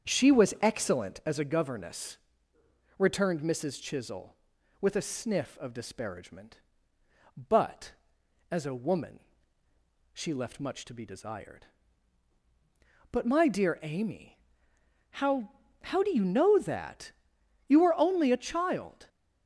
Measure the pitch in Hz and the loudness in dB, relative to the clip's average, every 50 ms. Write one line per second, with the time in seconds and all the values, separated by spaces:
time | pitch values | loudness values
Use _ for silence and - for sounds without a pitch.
0 | _ - - - 247 277 285 240 202 - - - - 220 220 - - - 180 127 | _ -4 0 4 6 8 8 8 6 4 4 2 2 2 2 0 0 0 0 0
1 | 104 95 - - _ 156 147 147 151 139 151 165 160 135 127 104 87 82 - - | 0 -6 -10 -6 _ -4 -2 -2 -2 -2 0 -2 -2 -2 -6 -10 -10 -12 -12 -12
2 | - - - _ _ _ _ _ _ _ _ _ _ _ _ _ _ _ _ - | -12 -12 -14 _ _ _ _ _ _ _ _ _ _ _ _ _ _ _ _ 2
3 | 190 190 190 - 202 190 175 151 143 165 160 - - 147 127 - - - 156 139 | 2 2 2 2 0 0 0 0 0 -2 -2 -2 -4 -6 -8 -8 -10 -6 -6 -6
4 | 113 - 104 92 90 - _ _ _ _ _ _ _ _ _ _ - 196 - 202 | -6 -6 -12 -12 -12 -16 _ _ _ _ _ _ _ _ _ _ -2 0 0 0
5 | - - - - - 226 202 170 123 - - - 147 127 117 123 113 - - - | -4 -4 -8 -6 -4 -2 -2 -2 -2 -4 -12 -12 -12 -10 -10 -10 -12 -12 -10 -8
6 | 120 101 90 90 90 - - 90 104 113 - _ _ _ _ _ _ _ _ _ | -8 -8 -8 -10 -14 -18 -18 -20 -20 -20 -20 _ _ _ _ _ _ _ _ _
7 | _ _ _ _ _ - _ - 127 _ 214 214 160 - - - - - - _ | _ _ _ _ _ -20 _ -18 -2 _ 4 4 4 2 -6 -14 -20 -20 -20 _
8 | _ _ _ _ _ _ _ _ _ _ 185 170 135 143 131 123 120 151 190 170 | _ _ _ _ _ _ _ _ _ _ -6 -4 -4 -4 -8 -4 0 0 0 0
9 | 123 - - - _ _ _ _ _ _ _ _ _ _ _ _ _ _ _ _ | 0 -6 -12 -20 _ _ _ _ _ _ _ _ _ _ _ _ _ _ _ _
10 | _ _ _ - - 175 151 127 123 113 - - 143 131 - - - - 127 117 | _ _ _ -8 -6 -4 -4 -4 -4 -6 -8 -8 -8 -8 -8 -8 -14 -14 -12 -12
11 | 113 98 95 - - 107 110 101 - - - - - _ _ _ _ _ _ _ | -12 -12 -12 -12 -10 -10 -10 -10 -12 -16 -20 -20 -20 _ _ _ _ _ _ _
12 | _ _ _ _ _ _ _ _ _ _ _ _ _ _ _ _ _ _ _ _ | _ _ _ _ _ _ _ _ _ _ _ _ _ _ _ _ _ _ _ _
13 | _ _ - 240 226 233 269 311 339 294 185 202 196 170 151 - - 156 151 185 | _ _ -6 -4 0 2 4 4 4 4 4 2 2 0 0 -2 -8 -8 -4 -4
14 | 226 202 117 78 - - _ _ _ _ _ _ _ _ _ _ _ _ _ _ | -4 -6 -6 -10 -16 -20 _ _ _ _ _ _ _ _ _ _ _ _ _ _
15 | _ _ - - 277 277 277 269 208 202 _ _ _ _ _ _ - - - 370 | _ _ -8 -2 0 0 0 0 -2 -8 _ _ _ _ _ _ -10 -2 0 0
16 | 392 415 359 233 196 180 180 254 330 403 427 370 185 160 127 92 80 65 - _ | 0 2 2 2 2 2 2 4 6 6 6 6 4 0 -4 -4 -6 -10 -12 _
17 | - - _ _ _ _ _ _ _ _ _ _ _ _ 269 311 359 349 330 - | -18 -20 _ _ _ _ _ _ _ _ _ _ _ _ 6 6 8 6 4 4
18 | 294 359 381 349 311 247 247 247 - - - 339 359 370 262 143 95 78 - _ | 2 2 2 2 2 2 2 0 -2 -6 -4 -2 -2 -2 -2 -4 -6 -12 -18 _
19 | - _ _ _ _ _ _ _ _ | -20 _ _ _ _ _ _ _ _